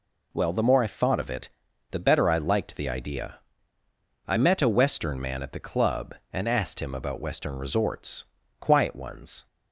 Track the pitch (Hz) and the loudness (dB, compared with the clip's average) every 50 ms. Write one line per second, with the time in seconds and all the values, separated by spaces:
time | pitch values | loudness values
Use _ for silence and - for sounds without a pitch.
0 | _ _ _ _ _ _ _ 92 90 82 90 107 110 123 131 131 117 104 - - | _ _ _ _ _ _ _ 0 0 0 2 2 4 4 4 4 4 0 -2 0
1 | 123 131 127 90 76 69 64 64 - - _ _ _ _ _ _ _ _ - 87 | 0 2 2 0 -2 -4 -6 -8 -8 -12 _ _ _ _ _ _ _ _ -8 0
2 | 90 - 156 151 107 87 82 82 76 82 101 104 - - - - 76 65 64 65 | 2 4 4 4 4 4 4 2 2 2 0 0 0 -4 -6 -4 -4 -4 -4 -4
3 | 64 76 71 62 53 50 - - _ _ _ _ _ _ _ _ _ _ _ _ | -4 -6 -6 -6 -6 -8 -12 -18 _ _ _ _ _ _ _ _ _ _ _ _
4 | _ _ _ _ _ - 92 107 127 170 185 - 147 123 101 110 131 139 - - | _ _ _ _ _ -2 0 4 4 4 4 4 2 4 4 4 4 4 2 0
5 | - 78 71 65 65 65 65 67 67 67 - 76 - - - 123 120 90 62 57 | -2 -2 -2 -2 -4 -4 -4 -4 -6 -6 -8 -10 -10 -4 0 0 2 2 0 -2
6 | 58 - - - _ _ - 90 98 113 120 113 92 - - - 78 67 67 65 | -6 -8 -12 -20 _ _ -6 -4 -2 0 0 0 0 -2 -2 -4 -4 -4 -4 -4
7 | 67 73 65 52 73 76 73 - - 76 69 67 69 69 - 113 110 78 53 - | -4 -4 -4 -4 -4 -4 -4 -4 -4 -4 -4 -4 -4 0 0 0 0 0 -2 -4
8 | - - - - - _ _ _ _ _ _ _ - - 151 147 113 73 - 65 | -4 -4 -4 -4 -6 _ _ _ _ _ _ _ 2 4 4 4 4 0 -4 -8
9 | 65 58 52 52 - - - - - _ _ _ _ _ | -10 -10 -10 -10 -10 -10 -10 -10 -12 _ _ _ _ _